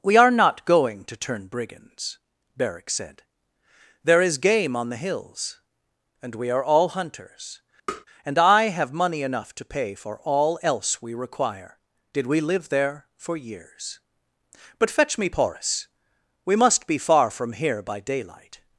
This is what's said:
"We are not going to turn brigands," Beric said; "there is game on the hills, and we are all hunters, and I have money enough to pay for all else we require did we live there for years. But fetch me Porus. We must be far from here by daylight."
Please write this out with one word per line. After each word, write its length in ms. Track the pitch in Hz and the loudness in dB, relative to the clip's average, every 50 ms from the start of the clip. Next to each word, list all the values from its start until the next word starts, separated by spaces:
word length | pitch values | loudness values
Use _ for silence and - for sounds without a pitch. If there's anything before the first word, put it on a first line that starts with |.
| - | 2
"We 140 | 196 208 | 6 8
are 140 | 226 240 247 | 8 8 8
not 340 | 247 233 202 160 - - _ | 6 4 4 4 2 0 _
going 400 | - 175 170 135 117 104 98 95 | 4 4 4 4 2 -2 -8 -14
to 120 | - 117 | -16 -14
turn 280 | - - - 123 104 95 | -12 -8 -8 -8 -8 -8
brigands," 720 | 95 - 123 117 - - - - _ _ - - - - _ _ _ _ _ _ _ _ | -10 -8 -8 -8 -10 -12 -20 -20 _ _ -12 -12 -12 -12 _ _ _ _ _ _ _ _
Beric 320 | 131 127 107 87 87 _ - | -4 -4 -4 -4 -8 _ -8
said; 320 | - - 98 73 - - _ _ _ _ _ _ _ _ _ _ _ _ _ _ _ _ _ | -8 -8 -8 -12 -16 -20 _ _ _ _ _ _ _ _ _ _ _ _ _ _ _ _ _
"there 160 | 151 170 170 | 4 4 6
is 200 | 185 180 151 131 | 4 2 0 2
game 360 | 127 190 220 220 185 139 123 | 2 2 2 2 0 -2 -2
on 140 | 120 120 120 | -4 -4 -6
the 80 | 123 | -8
hills, 640 | 110 156 196 165 107 - - _ - - - - _ _ _ _ _ _ _ _ _ _ _ _ _ - | -8 -6 -6 -6 -8 -10 -14 _ -10 -10 -10 -12 _ _ _ _ _ _ _ _ _ _ _ _ _ -14
and 100 | 123 113 | -12 -8
we 160 | 110 123 120 | -6 -4 -2
are 140 | 123 131 131 | -2 -2 2
all 260 | 147 151 156 180 165 | 4 4 4 4 2
hunters, 720 | 147 190 180 151 - - 92 - _ _ - - - - _ _ _ _ _ - - - _ _ _ _ _ | -2 -6 -8 -8 -12 -18 -20 -20 _ _ -18 -18 -18 -20 _ _ _ _ _ -12 -12 -12 _ _ _ _ _
and 120 | 143 143 165 | -2 2 4
I 260 | 170 185 202 214 226 | 6 6 6 6 4
have 280 | 220 170 175 151 127 | 0 -2 -2 -4 -4
money 300 | 139 170 180 175 165 151 | -2 -2 -2 -2 -2 -4
enough 320 | 139 131 127 117 107 - - | -4 -4 -4 -6 -6 -8 -16
to 100 | - 123 | -18 -16
pay 300 | _ - 143 127 101 98 | _ -6 -4 -4 -4 -8
for 260 | - - 107 107 - | -10 -10 -12 -12 -8
all 400 | _ 156 143 143 151 156 170 165 | _ -2 2 2 2 2 0 -2
else 380 | - 165 135 107 - - - - | -2 -2 -2 -2 -4 -6 -6 -6
we 140 | - 117 117 | -8 -10 -8
require 640 | 120 127 120 - - 139 117 101 95 92 90 - _ _ _ _ _ _ _ | -8 -10 -10 -4 -4 -4 -4 -4 -10 -16 -20 -20 _ _ _ _ _ _ _
did 140 | - 143 127 | -4 -4 -2
we 140 | 120 151 160 | 0 0 0
live 300 | 156 156 185 190 156 - | 0 0 -2 -4 -2 -2
there 360 | 147 139 139 139 143 143 _ _ _ | -2 0 0 -2 -4 -10 _ _ _
for 200 | _ - - 170 | _ -8 -8 -8
years. 640 | 156 127 113 104 87 80 - _ - - - - _ _ _ _ _ _ _ _ _ _ _ - - - - _ _ | -8 -8 -12 -14 -14 -16 -20 _ -16 -14 -14 -14 _ _ _ _ _ _ _ _ _ _ _ -20 -20 -20 -20 _ _
But 100 | 226 208 | -2 0
fetch 260 | - - 294 302 - | 2 2 2 2 0
me 140 | - 202 170 | -4 -4 -2
Porus. 600 | - 151 127 92 80 - - - - - - _ _ _ _ _ _ _ _ _ _ _ _ | 0 0 0 0 -2 -8 -6 -6 -6 -6 -8 _ _ _ _ _ _ _ _ _ _ _ _
We 100 | 185 196 | 0 2
must 300 | 214 247 254 - - - | 4 4 4 4 2 0
be 100 | - 156 | -2 -4
far 340 | 139 - - 160 151 127 107 | -2 4 4 6 6 6 2
from 220 | - - 123 117 | 0 -6 -8 -8
here 300 | 113 101 156 151 117 104 | -6 -4 -4 -4 -4 -4
by 180 | 104 113 104 104 | -6 -8 -10 -8
daylight." 600 | 101 - 135 135 110 92 - - _ _ - - _ _ _ | -6 -6 -6 -6 -6 -10 -18 -20 _ _ -20 -20 _ _ _